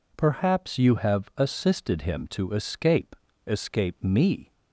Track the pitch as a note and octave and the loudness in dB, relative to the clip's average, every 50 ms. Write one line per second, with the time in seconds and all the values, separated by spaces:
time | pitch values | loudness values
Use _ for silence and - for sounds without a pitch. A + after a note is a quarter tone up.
0 | _ _ _ - D#3 D3+ C#3 - - F#3 F#3 F#3 _ - - - B2+ B2 A#2+ - | _ _ _ 0 0 0 0 2 0 0 0 0 _ -6 0 4 4 4 4 4
1 | - G#2 G2+ G2+ G2 - _ - C#3 C#3 - - - F#3 F#3+ - _ - F#2+ D#2 | 2 0 0 0 -2 -6 _ -2 -2 -2 -2 -2 0 0 0 0 _ -4 -4 -2
2 | D2 E2+ D#2+ C2+ - - - - F#2+ F#2 G#2 G#2+ - - - - - D#3+ E3 C#3+ | -2 -4 -4 -4 -6 -8 -6 -6 -4 -2 -2 -4 -4 -6 -12 0 2 2 2 2
3 | - _ - _ _ _ _ _ _ - G#2+ - - - - A2+ G2 F2+ - _ | 0 _ -20 _ _ _ _ _ _ -4 -4 -4 -4 -4 -2 -2 -2 -2 -4 _
4 | - F#2 F#2+ A2 E3 G3 D3+ - - _ _ _ _ _ | -2 0 2 4 2 2 0 -2 -8 _ _ _ _ _